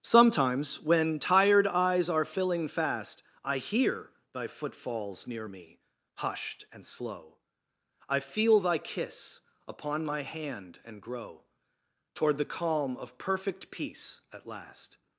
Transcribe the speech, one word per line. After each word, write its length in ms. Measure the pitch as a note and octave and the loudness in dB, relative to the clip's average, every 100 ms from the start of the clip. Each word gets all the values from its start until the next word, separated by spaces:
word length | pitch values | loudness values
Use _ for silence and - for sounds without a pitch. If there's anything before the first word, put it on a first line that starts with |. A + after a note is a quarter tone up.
Sometimes, 760 | - A#3 A#3+ D#3+ C3 B2+ D3 - | 8 8 8 6 2 0 -4 -4
when 380 | D3+ E3 D#3+ D#3 | 2 4 4 -2
tired 480 | - F#3+ G3+ G3+ F#3+ | 4 6 8 6 6
eyes 420 | F3+ F3+ F3+ E3+ | 2 2 2 2
are 160 | D#3+ | 0
filling 420 | D#3 - F#3 E3+ D#3 | 0 -2 0 0 -2
fast, 540 | - D#3 A#2 G#2 - _ _ | -2 -2 -2 -6 -12 _ _
I 160 | C3+ C3+ | -4 -4
hear 520 | - A3 A#3+ G2+ - _ _ | 0 2 2 0 -10 _ _
thy 140 | B2+ A#2 | -6 -6
footfalls 800 | - C#3+ - C3 A#2 G2+ F#2 B2+ | -6 -8 -6 -6 -4 -4 -8 -8
near 200 | A#2 G#2+ | -8 -8
me, 340 | F#2+ E2 E2 _ _ _ - | -12 -16 -20 _ _ _ -6
hushed 500 | C3+ F#2 - - - | -4 -4 -8 -10 -16
and 140 | A2+ - | -12 -10
slow; 520 | - A#2+ F#2+ D#2 D2+ _ _ _ _ _ _ - | -6 -8 -8 -14 _ _ _ _ _ _ _ -4
I 120 | C#3 | -4
feel 400 | - G#3+ A3 G#3+ | -2 0 4 4
thy 180 | F3 E3 | 4 0
kiss 640 | - - B2+ - - - _ _ - | -2 -6 -6 -6 -10 -12 _ _ -14
upon 380 | - D3 D3+ D#3 | -8 -4 -2 -2
my 160 | D3 | -4
hand 580 | C3 D#3 D3+ A2 F#2 E2+ A#2 | -6 -8 -8 -8 -12 -16 -16
and 160 | G#2+ | -14
grow 420 | A2 B2 G2+ D#2+ _ _ _ _ _ _ _ - | -8 -8 -8 -14 _ _ _ _ _ _ _ 0
Toward 180 | D3+ C#3+ | 2 2
the 60 | |
calm 540 | C#3+ - E3+ D#3 C#3 B2+ | -2 -2 0 2 0 -4
of 200 | B2 _ | -10 _
perfect 540 | - F#3 G3+ - - | -2 0 -2 -6 -14
peace 480 | - C3+ - - - _ | -8 -8 -6 -10 -12 _
at 120 | G2+ A2 | -16 -12
last. 520 | G#2+ E2+ - - - _ | -14 -14 -16 -18 -20 _